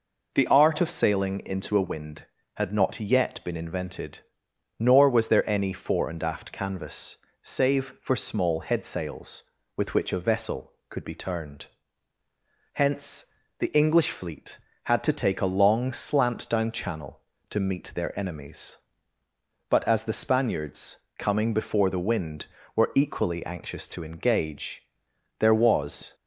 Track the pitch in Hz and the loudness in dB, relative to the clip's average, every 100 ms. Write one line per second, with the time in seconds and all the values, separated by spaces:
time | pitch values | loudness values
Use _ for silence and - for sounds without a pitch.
0 | _ _ _ - 127 135 156 156 165 - | _ _ _ 0 4 6 6 4 0 4
1 | 107 101 95 98 - 95 - 104 87 80 | 4 2 0 -2 -4 -4 0 0 0 -4
2 | 76 73 - _ _ - 92 107 95 - | -8 -12 -18 _ _ -6 -2 2 0 0
3 | 104 127 113 - - 82 82 92 92 - | 0 2 2 -6 -8 -6 -4 -4 -6 -8
4 | 76 - _ _ _ _ _ _ 120 131 | -10 -10 _ _ _ _ _ _ 6 6
5 | 143 120 110 107 - 104 98 92 - 92 | 6 4 4 2 2 0 -2 -4 -2 -2
6 | 69 82 82 80 - - 98 95 76 - | -2 -2 -4 -4 -12 -8 -6 -4 -4 -4
7 | - - _ _ - - 131 139 131 - | -4 -8 _ _ -2 2 2 0 -4 -14
8 | - 131 - 104 90 80 - 117 - 87 | -2 0 0 0 0 -2 -2 -2 0 -2
9 | 76 65 - - _ _ _ - 104 101 | -4 -6 -8 -8 _ _ _ -6 0 0
10 | - 92 87 110 - 69 - _ _ - | 0 -2 0 0 -2 -4 -8 _ _ -8
11 | 85 82 - 87 76 71 - _ _ _ | -8 -8 -6 -6 -8 -14 -18 _ _ _
12 | _ _ _ _ _ _ _ - 143 - | _ _ _ _ _ _ _ 0 0 2
13 | - - - _ _ _ 123 151 156 165 | -2 -2 -6 _ _ _ 0 2 4 4
14 | - - 87 80 - - _ _ - 120 | 2 -4 -8 -8 -14 -16 _ _ -2 0
15 | - - 104 95 95 95 101 113 127 123 | 2 0 0 0 0 4 4 4 0 0
16 | - 143 123 117 - 113 113 - 92 80 | 2 2 0 -2 -2 0 0 -4 -6 -6
17 | 69 - _ _ _ 107 98 90 - 87 | -10 -16 _ _ _ -2 -2 -4 -6 -6
18 | 85 - 95 78 71 80 - - _ _ | -4 -4 -4 -6 -10 -6 -6 -8 _ _
19 | _ _ _ _ _ _ _ 120 - 113 | _ _ _ _ _ _ _ 0 4 0
20 | - 107 - 131 131 85 76 - - - | 2 -2 2 0 0 -2 -4 -4 -4 -6
21 | _ - - 104 113 107 - 104 95 90 | _ -4 -2 0 2 0 0 2 2 2
22 | 92 113 82 78 - - - - 113 135 | 0 -2 -2 -8 -12 -16 -6 0 2 2
23 | 147 - 95 85 - 87 - 87 - - | 0 0 -2 -2 -6 -8 -8 -8 -8 -8
24 | 80 82 123 107 78 76 - - _ _ | -8 -2 0 2 -2 -6 -10 -10 _ _
25 | _ _ _ _ 110 110 117 82 71 - | _ _ _ _ 4 6 4 2 0 -2
26 | - _ | -4 _